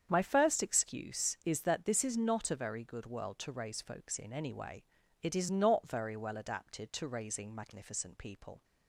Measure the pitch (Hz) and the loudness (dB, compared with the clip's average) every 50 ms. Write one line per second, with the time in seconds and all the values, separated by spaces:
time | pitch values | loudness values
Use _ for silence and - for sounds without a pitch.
0 | _ - 175 175 190 - - 277 294 320 - - 208 - - - - - - - | _ 4 2 2 4 6 6 8 8 8 6 2 0 2 2 2 2 2 -4 -8
1 | - - 131 - - - - _ - 170 160 - - 175 165 - - - 214 - | -8 -6 -4 -2 -2 -2 -2 _ 0 0 0 2 2 2 0 2 2 2 2 4
2 | - 262 233 226 226 226 226 220 - - 165 131 123 110 110 117 117 - - 117 | 2 2 2 2 4 4 2 2 0 -2 -2 0 -2 -4 -4 -4 -8 -8 -8 -8
3 | 110 117 120 117 104 101 98 - - 151 127 123 117 110 107 - - - 117 - | -8 -6 -6 -4 -4 -6 -6 -6 -8 -8 -6 -6 -6 -6 -6 -8 -8 -8 -12 -12
4 | - - - - - 104 120 147 160 135 104 104 104 - 90 - _ _ _ _ | -8 -8 -8 -6 -6 -6 -6 -4 -4 -4 -4 -4 -6 -8 -8 -12 _ _ _ _
5 | _ _ _ _ - 165 165 185 180 180 190 196 202 220 226 - - - - 117 | _ _ _ _ -4 0 0 0 2 2 4 6 8 8 8 6 4 -2 -2 -2
6 | 113 110 110 107 110 110 107 107 104 - 110 95 - _ - - 110 - - - | -2 -2 -4 -4 -4 -4 -4 -4 -4 -4 -4 -4 -6 _ -10 -10 -8 -8 -6 -6
7 | 160 139 123 117 110 107 - - 104 104 110 113 107 - 110 101 104 - 104 - | -4 -4 -4 -4 -4 -4 -6 -6 -6 -8 -8 -8 -10 -10 -12 -16 -12 -6 -6 -6
8 | - 92 - - - 107 98 - - 101 92 - _ _ _ _ _ | -6 -6 -10 -10 -10 -10 -10 -10 -12 -14 -14 -14 _ _ _ _ _